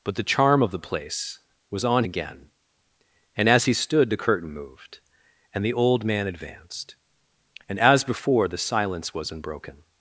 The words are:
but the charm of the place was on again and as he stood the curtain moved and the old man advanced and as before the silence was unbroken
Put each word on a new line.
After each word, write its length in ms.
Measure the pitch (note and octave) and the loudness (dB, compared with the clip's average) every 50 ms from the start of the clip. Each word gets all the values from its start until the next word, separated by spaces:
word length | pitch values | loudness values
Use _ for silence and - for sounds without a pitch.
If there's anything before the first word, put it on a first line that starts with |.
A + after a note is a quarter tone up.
| _ | _
but 120 | G2+ F#2+ | -6 -6
the 80 | - G#2+ | -4 -4
charm 400 | - - - C#3 C#3 C#3+ C#3 B2+ | -2 2 4 4 6 6 4 4
of 80 | F#2+ | 0
the 80 | F#2 F2 | 0 -8
place 600 | - - - D#2 D2 D2+ - - - - - _ _ _ _ _ _ _ | -8 -6 -8 -6 -6 -8 -10 -10 -10 -12 -14 _ _ _ _ _ _ _
was 160 | G2+ G2 G#2+ | -6 -4 0
on 180 | A#2+ A#2+ B2+ | 2 2 2
again 440 | A#2 F#2 F2 F2+ D#2+ D#2 - C#2 C#2 _ _ _ _ _ _ _ _ _ _ _ _ _ _ _ _ _ _ | 0 0 -4 -6 -8 -8 -12 -18 -20 _ _ _ _ _ _ _ _ _ _ _ _ _ _ _ _ _ _
and 120 | - G#2 A2+ | 2 4 6
as 180 | A#2+ B2 - | 6 6 4
he 60 | C3 | 2
stood 380 | A#2 - - - D#3 D#3 C3 A2+ | 0 -2 -2 0 2 2 2 2
the 60 | A2 | 0
curtain 340 | - - - G#2+ F2 E2+ D#2+ | -2 0 0 0 0 -2 -10
moved 480 | D2+ D2 C#2+ C2 C2 - - - - - _ _ _ _ _ _ _ _ _ _ - | -10 -12 -12 -14 -18 -20 -20 -20 -20 -20 _ _ _ _ _ _ _ _ _ _ -6
and 100 | G2+ G2+ | -4 -2
the 80 | A2+ | -2
old 320 | A#2+ A#2+ A#2+ B2 B2+ A#2+ G#2+ | 0 2 2 2 2 2 0
man 220 | A2 G#2+ G#2 G2+ | 0 -2 0 -2
advanced 720 | G2 F2 E2+ D#2 D2 C#2+ - - - - - - - - _ _ _ _ _ _ _ _ _ _ _ _ - - - | -4 -6 -8 -14 -16 -16 -18 -18 -16 -14 -14 -14 -16 -20 _ _ _ _ _ _ _ _ _ _ _ _ -20 -10 -10
and 100 | G2 G2+ | -2 4
as 240 | A2+ C3 C#3 C3 | 6 6 6 6
before 460 | - - A2+ - - C#3 C3+ A#2 G2+ F2 | 4 -2 -6 -2 0 2 4 4 4 2
the 80 | F2 | -2
silence 580 | F2+ - - B2 A2 G#2 G2 F#2 E2+ D#2 - - | -6 -6 -2 -2 -2 0 -2 -4 -6 -8 -8 -8
was 160 | E2 D#2 - | -8 -8 -6
unbroken 540 | - D#2+ D2+ D#2 D2+ C#2+ - - C#2+ C#2+ _ _ _ _ | -8 -8 -8 -8 -10 -10 -12 -16 -18 -20 _ _ _ _